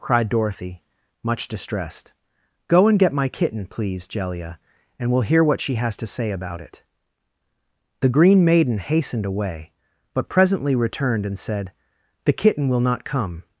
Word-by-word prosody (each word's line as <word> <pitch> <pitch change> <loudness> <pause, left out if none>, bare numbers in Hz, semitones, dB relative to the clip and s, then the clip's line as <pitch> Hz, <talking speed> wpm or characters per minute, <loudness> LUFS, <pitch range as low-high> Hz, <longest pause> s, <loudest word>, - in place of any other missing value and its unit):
cried 120 -2 +2
Dorothy, 95 -6 -3 0.4
much - - -2
distressed. - - -7 0.5
"Go 180 +4 +6
and 215 -2 +4
get 185 -5 +4
my 140 -2 0
kitten, 110 -6 -3
please, 95 -3 -6
Jellia, 90 -4 -6 0.4
and 120 0 -1
we'll 125 +1 +3
hear 165 +8 +4
what 150 -2 +2
she 135 - -2
has 115 -1 -2
to 115 - -5
say 110 0 -1
about 90 -3 -7
it." 85 - -18 1.2
The 130 - +4
green 180 +8 +7
maiden 165 -10 +4
hastened 125 - -1
away, 95 -5 -5 0.4
but - - -2
presently 185 -7 +3
returned 120 -2 -1
and 100 -1 -5
said: 100 -2 -4 0.5
"The - - +4
kitten 150 -10 +2
will 125 -2 +1
not 125 0 -1
come. 95 - -4
120 Hz, 160 wpm, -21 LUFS, 95-140 Hz, 1.2 s, green